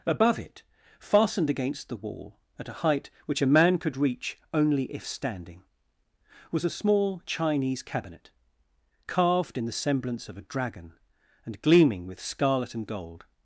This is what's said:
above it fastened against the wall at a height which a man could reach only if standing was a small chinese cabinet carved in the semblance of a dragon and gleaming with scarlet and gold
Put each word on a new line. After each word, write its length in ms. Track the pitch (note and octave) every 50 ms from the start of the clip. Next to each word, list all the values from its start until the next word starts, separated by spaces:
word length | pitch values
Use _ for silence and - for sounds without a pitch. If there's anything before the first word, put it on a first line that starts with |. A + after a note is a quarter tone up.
| _
above 340 | - D#3 - A3 A#3 G#3+ C#3
it 240 | F2 - _ - _ _ _ _ _ _ - _
fastened 500 | - - - G3+ A3+ F#3+ - G#3 D#3+ C3+
against 380 | C#3 C#3 B2+ C3+ D3 - -
the 80 | - B2
wall 420 | F#2+ G2 G#2 G2+ F2 E2 F2+ - _ _ _ _
at 120 | - - A#2
a 120 | A2 -
height 280 | - D#3+ D3 C#3+ - - _ _ _
which 160 | - D3 -
a 120 | C#3+ C3 C#3+
man 240 | D#3 E3 F3+ F#3
could 200 | E3+ - E3 B2
reach 400 | C3 C#3+ C3+ B2 - - - - _ _ _ -
only 320 | D#3 D3+ D3+ D3 C#3 C3
if 200 | - - - -
standing 560 | - - - - B2+ G#2 F2+ F2+ F2 E2+ F2+ _ _ _ _ _ _ _ _ _ _ _ _ _ _ - - - _
was 140 | - D#3 D#3+
a 40 | E3+
small 520 | - - - G#3 G#3 G3+ G3+ G3 F#3+ F3 -
chinese 580 | - - - E3 D#3 D3+ C#3 C3 C3+ C3 B2 -
cabinet 480 | - - B2 - F2+ E2+ - _ - _ _ _ _ _ _ _ _ _ _ _ _ _ _ _
carved 500 | - - F#3 F3+ F3 F3+ F3+ E3+ - -
in 80 | C3+ A2+
the 60 | A#2
semblance 560 | - - - D3 C#3 C3 B2 B2+ A#2+ A2 -
of 100 | - F2+
a 80 | G2 F#2+
dragon 480 | _ - C3+ B2+ A#2 G2 F2+ E2+ E2 - _ _ _ _ _ _ _ _ _ _
and 160 | A#2+ G#2+ -
gleaming 460 | - D3+ E3 F3 E3 C3+ G#2 F2+ F2
with 120 | F2+ F#2 -
scarlet 540 | - - - - C3+ C3+ C3+ C3 B2 A2 -
and 140 | A2+ A2
gold 380 | G2+ A2 G2 F2 E2+ E2 E2 - _ _ _ _